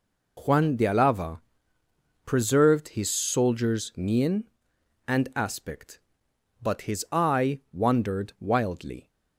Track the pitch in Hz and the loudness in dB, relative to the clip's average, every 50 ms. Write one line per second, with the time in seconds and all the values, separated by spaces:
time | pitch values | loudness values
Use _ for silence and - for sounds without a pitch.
0 | _ _ _ _ _ _ _ - - - 139 151 156 156 135 113 113 98 101 113 | _ _ _ _ _ _ _ -8 0 2 2 2 4 2 2 2 2 2 4 4
1 | 127 139 120 95 85 80 82 - _ _ _ _ _ _ _ _ _ _ _ _ | 4 4 2 0 -6 -8 -8 -12 _ _ _ _ _ _ _ _ _ _ _ _
2 | _ _ _ _ _ - - 127 117 113 135 143 151 151 156 151 151 - - 110 | _ _ _ _ _ -2 0 0 0 2 4 6 6 6 6 4 0 -8 -6 -4
3 | 101 - - - - - - 131 123 123 120 117 120 113 113 110 - - _ 90 | -4 -2 -2 -4 -4 -2 0 2 2 2 2 0 0 0 0 -2 -4 -8 _ -6
4 | 90 101 110 120 131 160 190 208 226 _ _ _ _ _ _ _ _ _ _ _ | -2 0 0 2 2 2 0 -2 -4 _ _ _ _ _ _ _ _ _ _ _
5 | _ - 127 131 131 - - 139 110 101 - - _ - 76 _ - - - _ | _ -2 0 0 0 0 -2 -4 -4 -4 -6 -10 _ -12 -12 _ -16 -20 -20 _
6 | _ _ _ _ _ _ _ _ _ _ _ _ - - 98 - - - 107 101 | _ _ _ _ _ _ _ _ _ _ _ _ -4 -4 -4 -4 -4 -6 -6 -6
7 | - _ - 165 170 160 139 131 127 135 143 135 _ _ - 87 107 120 127 123 | -6 _ -2 0 0 2 2 0 0 -2 -2 -6 _ _ -6 -2 0 2 2 2
8 | 104 101 95 95 101 - _ _ - 95 117 127 117 95 87 - - 69 62 60 | 0 0 -4 -4 -6 -8 _ _ -2 0 0 0 0 -2 -6 -8 -10 -14 -14 -14
9 | _ _ _ _ _ _ _ | _ _ _ _ _ _ _